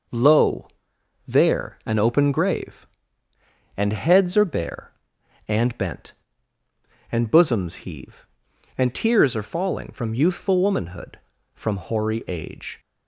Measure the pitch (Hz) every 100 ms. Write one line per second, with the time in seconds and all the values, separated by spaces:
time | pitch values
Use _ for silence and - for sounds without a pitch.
0 | _ 117 135 156 104 - - _ _ _
1 | _ _ - 123 170 90 - - - 110
2 | 113 143 143 143 190 - - - _ _
3 | _ _ _ _ _ _ _ - 104 101
4 | 135 185 180 208 196 90 82 - - _
5 | _ _ _ _ - 107 120 - 92 67
6 | - _ _ _ _ _ _ _ _ _
7 | _ 120 113 160 175 110 87 - 95 76
8 | - - _ _ _ _ _ - 127 -
9 | 226 233 139 113 - 170 190 113 120 -
10 | 113 113 170 175 - 185 196 175 87 90
11 | - - _ _ _ _ 110 98 - 110
12 | 107 113 - 87 - - - - _ _